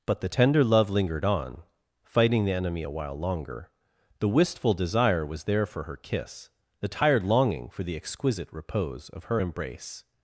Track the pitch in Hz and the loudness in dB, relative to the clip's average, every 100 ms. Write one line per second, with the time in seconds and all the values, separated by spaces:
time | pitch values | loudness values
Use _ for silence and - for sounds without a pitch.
0 | - 104 92 - 127 151 120 113 101 101 | -2 -2 -2 4 4 6 6 4 4 0
1 | 92 80 98 95 65 62 - _ _ _ | 0 0 0 0 -4 -12 -20 _ _ _
2 | _ 120 117 117 101 92 90 85 76 76 | _ 2 4 4 2 0 -2 -2 -4 -6
3 | 73 71 87 87 67 58 - _ _ _ | -6 -4 -2 -2 -4 -10 -14 _ _ _
4 | _ _ 104 120 175 - 120 90 90 110 | _ _ 2 4 2 2 0 0 0 2
5 | 120 87 76 80 - 104 104 82 78 73 | 2 2 -2 -6 -2 0 0 -6 -10 -12
6 | - 92 - - - _ _ _ 101 - | -6 -6 -6 -16 -20 _ _ _ -8 0
7 | 151 127 95 117 131 73 60 - 87 78 | 2 2 4 2 2 0 -8 -8 -6 -6
8 | - - 135 98 80 78 - 107 80 64 | -8 -2 -2 -2 -6 -10 -6 -4 -4 -6
9 | - - - 117 92 80 67 - - - | -12 -16 -4 -2 -2 -4 -8 -10 -14 -14
10 | _ _ | _ _